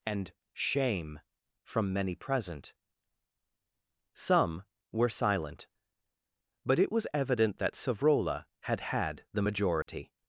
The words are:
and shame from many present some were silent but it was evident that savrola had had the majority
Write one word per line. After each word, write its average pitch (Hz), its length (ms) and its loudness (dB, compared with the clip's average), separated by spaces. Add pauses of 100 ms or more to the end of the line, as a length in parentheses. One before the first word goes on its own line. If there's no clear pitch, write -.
and 101 280 -4 (200)
shame 90 640 -2 (440)
from 101 300 0
many 95 220 0
present 90 580 -6 (1400)
some 98 500 2 (280)
were 117 180 2
silent 90 580 0 (1000)
but 135 140 4
it 196 120 2
was 220 220 0
evident 120 440 2
that - 180 -2
savrola 104 680 2 (160)
had 113 200 -2 (100)
had 85 400 -2
the 104 120 0
majority 87 680 -2 (160)